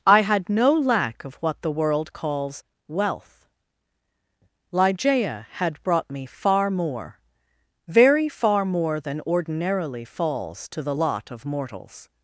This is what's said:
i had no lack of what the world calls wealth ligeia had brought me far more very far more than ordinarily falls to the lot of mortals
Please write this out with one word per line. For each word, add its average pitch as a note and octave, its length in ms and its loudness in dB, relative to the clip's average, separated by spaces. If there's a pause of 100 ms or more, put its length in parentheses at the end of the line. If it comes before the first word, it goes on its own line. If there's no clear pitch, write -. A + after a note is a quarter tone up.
i G#3 160 8
had G3+ 280 0
no A#3 240 4
lack A#3 520 0
of C3+ 100 -10
what D#3+ 260 -4
the E3 100 -2
world D3+ 420 0
calls C#3+ 500 -6 (240)
wealth E3+ 580 -6 (1300)
ligeia F#3 840 0
had E3 300 -4
brought E3+ 280 0
me C#3 140 -8
far G3 440 0
more D3+ 500 -4 (680)
very C4+ 420 6
far G#3 360 0
more E3 340 0
than D3 280 -6
ordinarily D#3+ 800 -2
falls A2+ 640 -6
to D3+ 140 -8
the C#3 120 -2
lot C#3 380 -2
of A#2+ 140 -12
mortals B2+ 640 -8 (140)